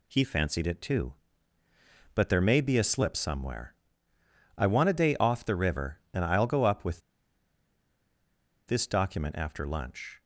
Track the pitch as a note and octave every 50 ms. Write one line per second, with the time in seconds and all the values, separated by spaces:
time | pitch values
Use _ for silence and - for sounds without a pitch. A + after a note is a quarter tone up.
0 | _ _ - C3+ C3 - - D#2 D2+ D2+ - E2+ D#2 E2+ E2+ - - - C3+ A2+
1 | C#2 B1+ C2+ _ _ _ _ _ _ _ _ _ _ _ _ _ _ _ - _
2 | _ - _ - G2+ - G2 F2+ F#2 G#2 A#2+ D3 C#3 C3+ C3 A#2+ G2+ - - -
3 | A2+ - - - - - D2+ C2+ C2 C2+ A#1+ A1+ A#1 - _ _ _ _ _ _
4 | _ _ _ _ _ _ _ _ _ _ _ - G2 G2 G2+ B2+ D#3+ G3 F#3 D#3+
5 | E3 D#3 C#3+ - G#2+ A#2 A#2+ - - - G#2 F2 F#2 F#2 D#2 C#2 C#2 C2+ C#2 _
6 | _ _ - F#2 F2 E2 F2 G2+ A2 B2 D3 C#3+ B2 G#2 G2+ - - F2+ E2+ -
7 | _ _ _ _ _ _ _ _ _ _ _ _ _ _ _ _ _ _ _ _
8 | _ _ _ _ _ _ _ _ _ _ _ _ _ - A#2 B2 - - - F#2+
9 | F#2+ F#2+ - - D2+ D2 - - D#2+ D2+ - - D2 C#2+ D2+ D#2 C2 B1+ - -
10 | - - - - _